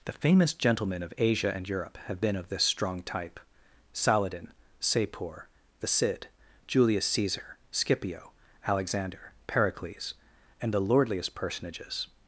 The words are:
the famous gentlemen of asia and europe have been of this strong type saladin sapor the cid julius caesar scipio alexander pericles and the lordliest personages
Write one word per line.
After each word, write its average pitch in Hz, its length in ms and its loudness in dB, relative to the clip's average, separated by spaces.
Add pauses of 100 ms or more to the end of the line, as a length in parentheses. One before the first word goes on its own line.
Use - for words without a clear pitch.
the - 60 -4
famous 170 420 6
gentlemen 101 500 0
of 85 140 -10
asia 113 360 2
and 95 140 -6
europe 95 380 -4
have 95 160 -6
been 104 160 0
of 90 100 -8
this - 160 -2
strong 92 400 -2
type 87 340 -8 (540)
saladin 98 600 0 (280)
sapor - 720 -4 (320)
the 107 60 -6
cid - 400 0 (400)
julius 113 400 4
caesar - 500 -4 (120)
scipio - 600 -2 (340)
alexander 98 680 -2 (140)
pericles - 680 -2 (480)
and 113 120 0
the 104 80 2
lordliest 107 540 2
personages - 760 -8 (180)